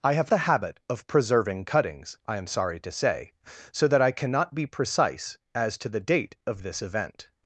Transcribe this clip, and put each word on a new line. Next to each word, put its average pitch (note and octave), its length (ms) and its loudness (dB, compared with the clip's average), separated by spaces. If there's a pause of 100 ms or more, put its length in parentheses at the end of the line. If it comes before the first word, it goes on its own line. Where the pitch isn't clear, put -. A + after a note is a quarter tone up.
I C#3 100 4
have D3+ 180 0
the G#3+ 100 4
habit C3+ 420 0 (100)
of B2 160 -6
preserving G#2+ 580 2
cuttings, F#2+ 640 -2
I A2 100 -4
am F#2+ 100 -8
sorry F2+ 340 -2
to F2 120 -10
say, F#2 400 -2 (400)
so - 160 4
that C3+ 140 6
I B2+ 100 4
cannot C#3 420 -2
be D3+ 120 -4
precise - 720 -2 (160)
as A2+ 240 -2
to - 100 -8
the G#2+ 120 -4
date A#2 360 -2 (100)
of G2+ 160 -6
this F#2+ 200 -8
event. G2+ 480 -6 (160)